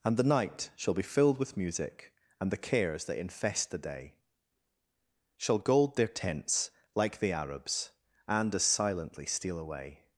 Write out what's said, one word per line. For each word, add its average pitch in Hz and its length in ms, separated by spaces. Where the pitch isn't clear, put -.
And 113 140
the 123 60
night 131 520
shall - 180
be 92 80
filled 139 360
with 131 200
music - 560
And 95 120
the 101 60
cares, 87 480
that - 120
infest - 540
the 92 60
day, 71 400
Shall 110 220
gold 139 400
their 113 120
tents, - 600
like 107 240
the 98 140
Arabs, 71 600
And 107 280
as 92 100
silently 87 600
steal 90 320
away. 73 460